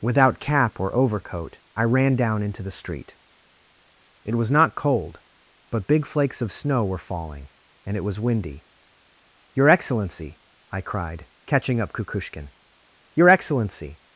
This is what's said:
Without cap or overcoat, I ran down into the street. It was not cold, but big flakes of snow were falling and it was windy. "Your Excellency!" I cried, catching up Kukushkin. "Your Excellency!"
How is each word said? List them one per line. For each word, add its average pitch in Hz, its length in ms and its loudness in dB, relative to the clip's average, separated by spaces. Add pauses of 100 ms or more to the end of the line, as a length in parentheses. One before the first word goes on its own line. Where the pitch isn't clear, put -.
Without 123 380 4
cap 139 400 0
or 95 160 -2
overcoat, 107 640 -2 (160)
I 110 80 0
ran 131 320 2
down 113 260 0
into 104 220 -6
the 95 80 -8
street. - 460 -10 (1080)
It 110 100 -4
was 113 160 0
not 147 240 4
cold, 95 460 -2 (480)
but 110 180 -4
big 151 180 2
flakes 143 360 -2
of 110 100 -2
snow 135 320 0
were 95 140 -2
falling 80 500 -8 (380)
and 104 100 -4
it 92 80 -2
was 98 160 -4
windy. 104 460 -2 (880)
"Your 139 160 4
Excellency!" 104 720 0 (300)
I 98 100 -6
cried, 82 460 -8 (180)
catching 127 340 0
up 98 140 -4
Kukushkin. 92 560 -6 (680)
"Your 175 140 8
Excellency!" 113 720 2 (140)